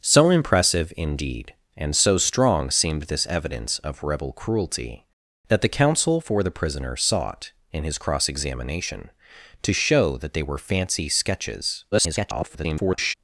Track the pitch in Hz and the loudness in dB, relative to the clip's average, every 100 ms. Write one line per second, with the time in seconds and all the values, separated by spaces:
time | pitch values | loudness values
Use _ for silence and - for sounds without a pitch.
0 | - - 165 175 - 92 87 87 80 - | 8 6 8 4 4 4 4 2 -2 -4
1 | 78 73 71 60 - _ _ - 76 73 | -4 -4 -4 -8 -12 _ _ -8 -2 2
2 | 104 95 - - 131 82 67 - 85 76 | 4 4 2 2 2 2 0 0 0 -2
3 | 73 73 - 87 78 - - - 76 71 | -4 -4 -2 -2 -4 -6 -6 -6 -6 -6
4 | 73 76 69 - - 110 85 - 60 - | -4 -4 -6 -8 -2 -2 -2 -6 -8 -12
5 | _ _ _ _ _ 107 120 - 143 160 | _ _ _ _ _ 2 2 4 4 4
6 | - 165 - 104 92 - 80 71 65 62 | 2 0 0 0 0 -2 -4 -4 -6 -2
7 | - 101 53 50 - _ _ 78 78 73 | 0 0 -2 -8 -16 _ _ -6 -4 -4
8 | - 71 - 71 71 62 62 82 - 50 | -2 0 -2 -2 -4 -4 -6 -6 -6 -10
9 | - _ _ - - - - 98 - 151 | -16 _ _ -20 -20 -6 -2 0 4 4
10 | 87 65 73 80 71 69 - 95 92 - | 4 0 -4 -4 -4 -6 -2 -2 0 -4
11 | 73 - - 95 - 107 - - _ 107 | -2 -2 -2 -4 -6 -6 -6 -8 _ 0
12 | - 92 104 - - - 78 78 95 92 | 2 -2 -4 -6 -6 -4 -2 0 0 0
13 | - - | -2 -4